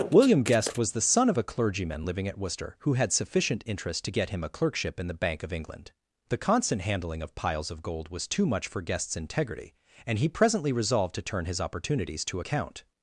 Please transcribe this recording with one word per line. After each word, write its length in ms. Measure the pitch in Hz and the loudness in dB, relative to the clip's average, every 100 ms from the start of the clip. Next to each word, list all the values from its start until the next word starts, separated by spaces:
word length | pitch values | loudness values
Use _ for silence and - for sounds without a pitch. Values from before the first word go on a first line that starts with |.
| - | 8
William 320 | 190 269 175 | 8 8 6
Guest 380 | 113 117 - - | 6 4 2 0
was 140 | 113 | 0
the 80 | 113 | 0
son 280 | - - 254 | 4 6 6
of 80 | 170 | 4
a 60 | |
clergyman 640 | - - 113 98 85 78 82 | -2 0 0 0 -4 -2 -4
living 200 | 90 98 | -2 -4
at 120 | 95 | -4
Worcester, 400 | 95 - - - | -6 -6 -10 -4
who 140 | 151 | 0
had 180 | 127 113 | 2 2
sufficient 520 | - 104 185 175 113 - | 0 0 0 0 -2 -4
interest 400 | 101 92 82 - | -6 -4 -4 -2
to 60 | |
get 200 | 104 90 | -2 -2
him 160 | 92 | -2
a 40 | 78 | -6
clerkship 520 | - 160 - 85 - | -2 -2 0 -6 -4
in 60 | 90 | -6
the 80 | |
Bank 280 | 85 90 80 | -2 -2 -2
of 120 | 78 | -6
England. 360 | 85 78 - - _ _ _ _ | -6 -6 -12 -16 _ _ _ _
The 80 | 123 | -2
constant 460 | - 240 - 110 | 2 2 2 -2
handling 400 | 90 98 85 80 | 0 -2 -2 -6
of 120 | 78 | -8
piles 360 | - 90 78 80 | -4 -2 -2 -4
of 100 | 82 | -8
gold 300 | 85 80 78 | -6 -6 -6
was 160 | 85 - | -8 -4
too 180 | - | 0
much 220 | 196 95 - | 2 0 -2
for 160 | 104 | -6
Guest's 340 | 85 90 - 85 | -4 -4 -4 -6
integrity, 580 | 80 - 147 64 - _ _ - | -4 -2 -2 -6 -12 _ _ -14
and 140 | - 107 | -4 0
he 100 | 156 | 0
presently 440 | - 226 214 147 | 4 4 4 0
resolved 420 | 120 107 123 90 | 0 2 2 2
to 80 | - | -2
turn 240 | - 98 85 | -4 -4 -2
his 140 | 90 | -4
opportunities 680 | 82 87 - 147 78 78 - | -4 -6 -2 -2 -2 -4 -6
to 140 | 90 | -6
account. 460 | 85 147 80 - _ _ | -4 -4 -4 -10 _ _